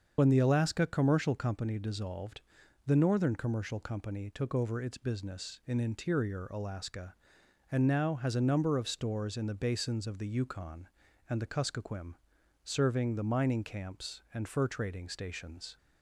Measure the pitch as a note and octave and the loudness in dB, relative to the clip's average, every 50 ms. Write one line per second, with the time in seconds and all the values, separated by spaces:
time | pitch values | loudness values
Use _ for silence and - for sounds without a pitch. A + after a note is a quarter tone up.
0 | _ _ _ - C#3 C3+ C3 C3 B2+ C3 C#3 D3+ D#3+ D#3 - - E3 D#3 - - | _ _ _ 6 6 8 8 8 8 6 6 4 4 2 2 0 0 0 2 4
1 | C#3 C#3 D3+ D#3 - D#3 B2+ - - B2 G#2+ - A#2 A2+ A2 G#2+ G2+ A2 G2+ G2+ | 4 6 6 4 4 0 0 0 0 -2 -2 0 -2 -2 -2 -2 -2 -4 -4 -4
2 | G#2+ F#2 F2+ F2+ F#2+ A2+ - - _ _ _ - - _ _ _ _ C3+ C#3+ C#3+ | -4 -4 -6 -6 -8 -10 -12 -16 _ _ _ -20 -20 _ _ _ _ 4 6 6
3 | D#3+ F3 G3+ G3+ F#3 C#3 A2+ - - A#2+ A2+ A2 G2+ - A#2 G#2+ - - A#2 G2+ | 6 6 4 4 2 0 0 0 -2 -2 -2 -2 -2 -4 -6 -8 -6 -6 -8 -6
4 | - G#2+ G2+ G2+ G2 G2+ _ - C#3 A#2+ - B2+ A#2+ A2 A2+ A#2+ B2 B2 - - | -6 -6 -6 -6 -8 -8 _ -6 -4 -2 0 -2 0 0 -2 -4 -4 -6 -8 -6
5 | - B2+ A2+ G2 G2 F#2+ F#2 F#2 - - - - _ - B2 A#2+ A#2 A2+ A2 - | -4 -4 -4 -4 -6 -8 -8 -10 -10 -12 -14 -14 _ -2 0 0 0 0 -2 -4
6 | - F3 E3+ D3 A#2 G2+ G2 F#2 F2+ - - G#2 G#2 G2 F#2+ F#2+ F2+ - - F#2 | -2 0 0 2 0 0 -2 -6 -6 -6 -6 -6 -6 -6 -6 -8 -10 -10 -10 -12
7 | F2+ F#2 - _ _ _ _ _ _ _ _ _ _ _ C3 C3 C3 C3+ C#3 C#3+ | -12 -12 -16 _ _ _ _ _ _ _ _ _ _ _ 2 4 4 4 4 4
8 | D3+ D#3+ D#3+ B2 A#2+ C3 A2 B2 B2+ C3 C#3+ D3+ D#3 D#3+ D3 C3 A2+ - - _ | 2 0 0 0 -2 0 2 2 4 4 4 4 4 4 2 2 0 -2 -4 _
9 | A#2+ A2+ G#2+ G#2+ G#2 G#2 - A#2+ A2 G#2+ G#2 G2 B2 A#2+ A#2+ A2+ - - A#2 A2 | -2 -2 0 0 -2 -4 -4 -4 -4 -4 -2 -2 0 0 0 0 -2 -2 -2 -2
10 | G2+ A2+ G2+ F#2+ G#2+ G#2 A2 B2 B2+ B2+ - - F2+ D#2+ D#2 E2 F2 - _ _ | -2 -4 -6 -6 -6 -2 0 -2 -2 -2 -4 -10 -8 -8 -10 -12 -16 -18 _ _
11 | _ _ _ _ _ - A#2+ A2+ A2 - - D3 C3+ - - B2+ - - A2 F#2+ | _ _ _ _ _ -4 -2 -2 -2 -2 -2 -2 -2 -2 -4 -6 -8 -6 -8 -8
12 | E2+ E2+ E2+ _ _ _ _ _ _ _ _ _ _ - - - C#3 C3 A#2 B2+ | -8 -10 -14 _ _ _ _ _ _ _ _ _ _ -4 0 2 2 4 4 2
13 | B2 A#2+ A2+ G#2+ G#2 G#2+ A#2 B2+ C3+ C3 B2 A2+ G#2 - - G#2 F#2 F#2 F#2 _ | 2 2 0 0 0 2 2 2 4 2 2 0 -2 -4 -6 -8 -8 -8 -10 _
14 | - - - - _ _ - A#2 G#2+ - - C#3+ C3+ B2+ - - A2+ G2 F2+ F2+ | -12 -12 -12 -14 _ _ -6 -6 -6 -2 0 0 0 0 0 -4 -4 -4 -4 -8
15 | F2 F2+ - - G2 F2+ E2+ - - E2 E2 F2 - - - _ _ _ _ _ | -8 -10 -8 -8 -8 -8 -8 -8 -10 -12 -12 -12 -12 -14 -14 _ _ _ _ _